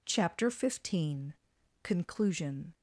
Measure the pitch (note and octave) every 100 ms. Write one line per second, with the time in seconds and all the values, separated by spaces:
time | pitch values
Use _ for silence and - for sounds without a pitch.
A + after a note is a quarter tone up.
0 | - - F3 - A#3+ - B3+ - - F#3
1 | D3+ C#3+ C#3 - _ _ _ _ - F3+
2 | E3+ - G#3 E3+ D3 C#3 C#3+ -